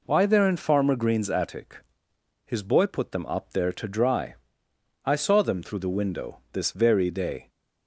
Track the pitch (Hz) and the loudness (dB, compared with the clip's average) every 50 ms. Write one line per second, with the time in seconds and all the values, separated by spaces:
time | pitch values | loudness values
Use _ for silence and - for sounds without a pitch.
0 | _ - 143 165 196 202 214 208 202 190 180 165 - - 151 143 139 139 139 123 | _ 0 2 2 4 4 4 4 4 2 0 0 2 2 4 4 4 2 2 2
1 | 113 113 113 110 104 98 87 92 85 - - 57 57 _ - - _ _ _ _ | 2 0 2 0 0 0 0 -2 -2 -2 -6 -14 -14 _ -20 -20 _ _ _ _
2 | _ _ _ _ _ _ _ _ _ _ 120 107 98 95 123 165 196 202 - - | _ _ _ _ _ _ _ _ _ _ -6 -6 -2 2 2 2 2 2 -2 -6
3 | 123 _ - 92 82 62 80 95 _ _ - 95 90 90 90 - - 98 98 110 | -6 _ -4 -6 -4 -4 -6 -6 _ _ -2 -2 -2 -2 -2 -4 -10 -6 -2 0
4 | 120 131 123 95 67 - - _ _ _ _ _ _ _ _ _ _ _ _ _ | 0 0 0 -2 -4 -8 -14 _ _ _ _ _ _ _ _ _ _ _ _ _
5 | _ 139 147 147 - - 202 214 185 120 95 92 82 - 107 98 90 92 92 101 | _ -2 -2 -2 0 2 2 2 2 0 -2 -4 -6 -6 -6 -4 -4 -2 -2 -2
6 | 104 98 87 73 62 58 - - _ _ - 98 87 - - 95 113 117 110 98 | -2 -2 -4 -6 -8 -10 -12 -16 _ _ -8 -6 -6 -6 0 2 2 4 4 2
7 | 92 90 82 95 90 80 71 - - _ _ _ _ _ _ _ _ | 0 0 -2 -4 -4 -4 -6 -8 -12 _ _ _ _ _ _ _ _